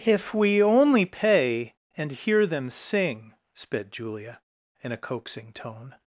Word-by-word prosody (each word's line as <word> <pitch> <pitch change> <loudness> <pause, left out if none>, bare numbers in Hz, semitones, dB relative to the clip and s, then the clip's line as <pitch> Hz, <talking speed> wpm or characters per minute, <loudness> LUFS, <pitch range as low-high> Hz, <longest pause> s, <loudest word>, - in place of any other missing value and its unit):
"If 210 -2 +1
we 205 -1 +3
only 245 0 +5
pay 125 - 0 0.2
and 150 -3 -6
hear 215 - +2
them 140 -8 -6
sing," 125 - -1 0.2
sped 100 -1 -8
Julia 110 0 -11 0.4
in - - -8
a - - -9
coaxing 115 0 -10
tone. 115 +3 -15
145 Hz, 135 wpm, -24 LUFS, -, 0.4 s, only